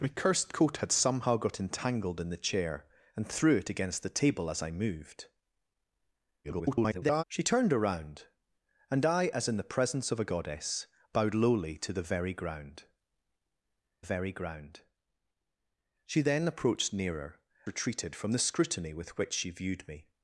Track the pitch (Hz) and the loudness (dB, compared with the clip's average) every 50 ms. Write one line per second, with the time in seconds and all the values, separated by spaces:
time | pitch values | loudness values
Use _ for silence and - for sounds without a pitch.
0 | 151 139 - - - 190 180 - - - - - 160 147 - - - - - - | -2 -4 -4 2 2 4 4 4 0 -2 4 4 4 4 4 0 0 2 2 4
1 | - 131 131 127 120 127 117 110 - 104 - - 98 92 - - - 127 123 113 | 4 4 2 2 2 2 2 4 2 -2 -2 -2 -4 -4 -4 -2 0 0 0 0
2 | 95 90 87 82 85 85 87 - - - - 98 87 82 76 73 - _ _ _ | -2 -2 -2 -2 -4 -6 -6 -4 -2 0 0 0 0 0 -4 -6 -10 _ _ _
3 | _ _ _ 110 110 - - - 156 160 143 98 - - 98 - 95 92 - - | _ _ _ -6 -6 -4 -2 4 6 6 6 4 2 -2 -2 -2 -2 -2 -2 -4
4 | - 95 - - 143 147 - - 87 80 78 - 80 80 82 87 110 110 87 78 | -6 -4 0 2 2 2 2 2 -2 -2 -2 -2 -4 -4 -2 -2 -2 -2 -2 -4
5 | 73 - - - - - _ _ _ _ _ _ _ _ _ _ _ _ _ _ | -10 -16 -18 -20 -20 -20 _ _ _ _ _ _ _ _ _ _ _ _ _ _
6 | _ _ _ _ _ _ _ _ _ - - 87 82 131 131 120 113 107 107 98 | _ _ _ _ _ _ _ _ _ -6 -4 -2 -2 0 2 2 2 2 2 2
7 | 82 123 147 156 160 _ - - 170 - 220 247 247 202 143 113 107 101 92 82 | 2 2 2 2 0 _ -4 -2 0 2 2 4 4 4 4 4 2 2 0 -2
8 | 78 76 73 - - _ _ _ _ _ _ _ _ _ _ _ _ _ 135 135 | -6 -10 -14 -16 -20 _ _ _ _ _ _ _ _ _ _ _ _ _ 2 4
9 | 135 156 170 180 185 175 - 127 - - 113 101 92 - - 131 127 123 - 135 | 4 4 4 2 0 0 0 0 0 0 -2 -2 -4 -2 0 2 2 2 0 -4
10 | 123 - 127 113 107 - 92 85 80 78 73 76 - - - - - _ _ _ | -2 -2 -2 -2 0 0 0 -2 -2 -4 -8 -6 -6 -6 -6 -6 -8 _ _ _
11 | _ _ - 113 110 107 98 110 117 120 120 107 82 80 80 78 - - 90 95 | _ _ 0 2 2 4 4 4 4 6 4 4 0 -2 -6 -6 -6 -4 -4 -4
12 | 87 - 95 87 90 92 90 - 90 85 78 76 73 71 73 - - _ _ _ | -2 0 0 0 0 -2 -4 -4 -6 -6 -6 -6 -10 -14 -16 -18 -20 _ _ _
13 | _ _ _ _ _ _ _ _ _ _ _ _ _ _ _ _ _ _ _ _ | _ _ _ _ _ _ _ _ _ _ _ _ _ _ _ _ _ _ _ _
14 | - - 101 90 92 98 92 - 90 85 80 78 73 73 80 - _ _ _ _ | -6 -4 -4 -2 -2 -4 -6 -6 -8 -8 -8 -10 -12 -16 -18 -20 _ _ _ _
15 | _ _ _ _ _ _ _ _ _ _ _ _ _ _ _ _ _ _ _ _ | _ _ _ _ _ _ _ _ _ _ _ _ _ _ _ _ _ _ _ _
16 | _ - - 160 139 143 143 151 165 165 - - - 123 104 - - - - 98 | _ 0 2 2 4 4 2 2 0 -2 -2 2 2 2 2 2 -2 -2 0 -2
17 | 95 90 82 76 71 73 - _ _ _ _ _ _ 104 - - - 127 110 - | -2 -2 -2 -4 -6 -10 -12 _ _ _ _ _ _ -10 -8 -4 -4 -2 -2 -4
18 | - 85 - - - 104 117 123 - - - - 165 160 - - 85 80 76 80 | -6 -8 -8 -6 -2 -2 0 0 0 0 2 0 0 0 0 -6 -6 -6 -8 -8
19 | 85 - - - 98 - - - - 90 85 - 92 95 92 87 - - 76 76 | -10 -8 -4 -4 -2 -2 -2 -4 -4 -6 -8 -6 -4 -4 -4 -4 -6 -14 -14 -14
20 | - _ _ _ | -14 _ _ _